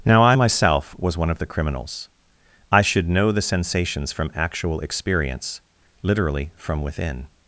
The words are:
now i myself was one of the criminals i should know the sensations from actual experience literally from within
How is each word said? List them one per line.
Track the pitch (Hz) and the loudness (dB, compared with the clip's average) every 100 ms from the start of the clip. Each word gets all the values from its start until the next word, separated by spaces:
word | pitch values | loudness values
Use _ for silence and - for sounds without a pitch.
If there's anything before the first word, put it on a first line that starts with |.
now | - 110 | 6 8
i | 117 | 8
myself | 131 117 - 95 73 - - | 6 4 4 2 2 -2 -4
was | 90 82 | -4 0
one | 82 | -2
of | 80 | -2
the | 78 | -4
criminals | - 76 65 60 - - _ _ _ _ _ _ | -2 -2 -4 -10 -14 -16 _ _ _ _ _ _
i | 101 | 2
should | 104 - 85 | 4 0 2
know | 92 104 | 2 2
the | 104 | 0
sensations | - 92 87 90 87 - 71 | -2 -4 -2 -2 -2 -6 -8
from | - 78 | -6 -6
actual | - 82 - 87 80 | -4 -6 -4 -4 -4
experience | - - - 90 69 67 - - _ _ _ _ | -6 -8 -2 -2 -2 -6 -12 -14 _ _ _ _
literally | 90 104 82 71 71 | -2 0 0 -2 -6
from | - - 76 | -10 -6 -4
within | 71 92 85 64 67 _ | -4 -6 -6 -8 -14 _